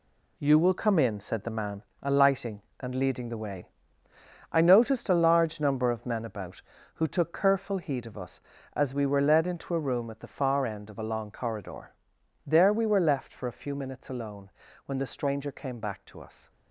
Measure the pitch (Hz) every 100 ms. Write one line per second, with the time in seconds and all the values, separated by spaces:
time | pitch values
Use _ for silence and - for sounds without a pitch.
0 | _ _ _ _ 147 151 175 180 214 185
1 | 123 104 - 110 - 113 104 101 _ _
2 | 139 139 139 135 117 104 _ _ 127 127
3 | 135 123 120 113 107 95 - _ _ _
4 | _ - - - - 160 170 196 247 262
5 | - 175 165 170 165 - 147 135 123 117
6 | 123 113 110 101 90 - _ - - _
7 | 160 - 160 - 196 190 - 196 - 131
8 | 113 104 92 - _ - - - 143 139
9 | 139 143 143 156 170 175 - 170 143 123
10 | 117 110 117 - 135 139 127 107 104 104
11 | 110 110 107 - 123 110 87 67 - _
12 | _ _ _ _ - 156 190 214 226 208
13 | 165 139 - - 123 - 143 139 135 131
14 | - 127 110 101 98 _ - - - 135
15 | 135 - 139 143 139 - 131 123 107 98
16 | - 90 71 - - _ _